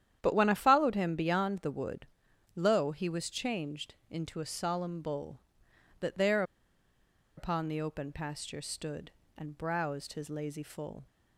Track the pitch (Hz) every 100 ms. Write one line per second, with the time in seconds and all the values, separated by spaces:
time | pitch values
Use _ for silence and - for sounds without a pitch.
0 | _ _ 170 196 208 202 262 277 294 208
1 | 175 165 165 180 196 196 151 135 131 -
2 | - _ _ _ _ - 185 214 147 151
3 | 180 165 - - 254 220 147 147 - -
4 | _ 165 160 165 156 - 175 175 175 170
5 | 156 143 156 - _ _ _ _ _ -
6 | 160 - 196 214 190 _ _ _ _ _
7 | _ _ _ - - 165 160 156 156 151
8 | 143 147 151 147 - 151 - - 156 147
9 | - _ _ - 151 147 160 170 156 143
10 | - 156 147 151 151 151 147 - 147 -
11 | - _ _